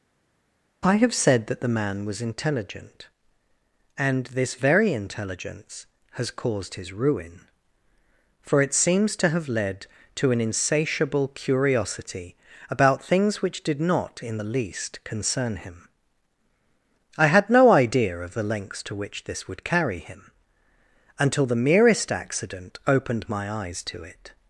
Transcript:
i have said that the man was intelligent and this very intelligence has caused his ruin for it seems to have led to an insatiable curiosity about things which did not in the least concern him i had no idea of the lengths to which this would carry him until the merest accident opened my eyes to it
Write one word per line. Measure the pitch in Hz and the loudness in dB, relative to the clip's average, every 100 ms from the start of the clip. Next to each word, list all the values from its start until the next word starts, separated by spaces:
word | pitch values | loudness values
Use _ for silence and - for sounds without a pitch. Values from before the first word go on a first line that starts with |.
| _ _ _ _ _ _ _ _ 180 | _ _ _ _ _ _ _ _ 2
i | 208 | 4
have | 240 | 2
said | - - 123 110 | 4 4 4 2
that | 127 | -4
the | - | -2
man | 113 104 98 | -2 -2 -4
was | 104 104 | -6 -6
intelligent | 117 110 156 135 98 - - _ - _ _ _ _ _ _ _ _ - | -6 -4 -4 -4 -6 -14 -18 _ -20 _ _ _ _ _ _ _ _ -2
and | 139 131 127 | 0 0 -2
this | 127 123 | -4 -4
very | - 135 175 220 | 0 2 4 2
intelligence | 123 98 - 98 92 90 92 - - - _ _ - | -2 -6 -8 -8 -8 -10 -14 -18 -20 -20 _ _ -8
has | 117 | -8
caused | - 127 104 90 | -4 -4 -4 -6
his | - 87 | -12 -12
ruin | 95 139 117 85 85 _ _ _ _ _ _ _ _ _ _ | -2 0 0 -6 -18 _ _ _ _ _ _ _ _ _ _
for | - 143 | 0 2
it | 139 | 2
seems | - - 185 214 - | 2 2 4 2 2
to | 175 | 0
have | 170 147 | 0 -2
led | 113 98 95 - - _ - | -2 -2 -6 -14 -20 _ -2
to | 139 | 2
an | 120 | 2
insatiable | 110 107 - 151 156 - 147 143 135 | 0 -2 0 0 0 -2 0 0 -2
curiosity | - - 131 139 123 104 - - 95 87 _ _ - - | -4 0 2 2 2 -2 -8 -10 -12 -12 _ _ -20 -10
about | 120 139 131 | 4 4 4
things | - 180 208 202 | 2 2 2 0
which | 185 - | -4 -2
did | - 143 | -4 -2
not | 170 156 90 - | 0 0 -2 -10
in | 120 110 | -8 -6
the | 104 | -4
least | 131 101 - - - | -4 -4 -8 -12 -12
concern | - 110 98 - 120 92 | -10 -6 -4 -2 -4 -4
him | 98 85 - _ _ _ _ _ _ _ _ _ _ _ _ | -10 -18 -20 _ _ _ _ _ _ _ _ _ _ _ _
i | - 151 | 2 6
had | 185 196 | 6 6
no | 247 254 | 8 8
idea | 170 120 131 104 87 | 8 6 2 0 -2
of | 87 | -6
the | 113 | -4
lengths | 104 107 95 - | -2 -2 -4 -12
to | - | -10
which | 101 101 - | -8 -8 -10
this | - 92 - | -10 -10 -10
would | 92 | -12
carry | - 175 147 90 | -2 0 0 -4
him | - - - _ _ _ _ _ _ _ _ - | -12 -20 -20 _ _ _ _ _ _ _ _ 0
until | 139 147 | 0 2
the | 131 | 0
merest | 117 131 180 240 208 - | 2 4 6 6 4 0
accident | 95 - - 101 92 90 - - | -6 -6 -10 -8 -12 -14 -6 0
opened | 135 - 117 - | 2 0 -6 -4
my | 104 101 | -6 -6
eyes | 107 92 87 | -6 -8 -10
to | - 90 | -10 -12
it | 85 - - _ | -16 -20 -20 _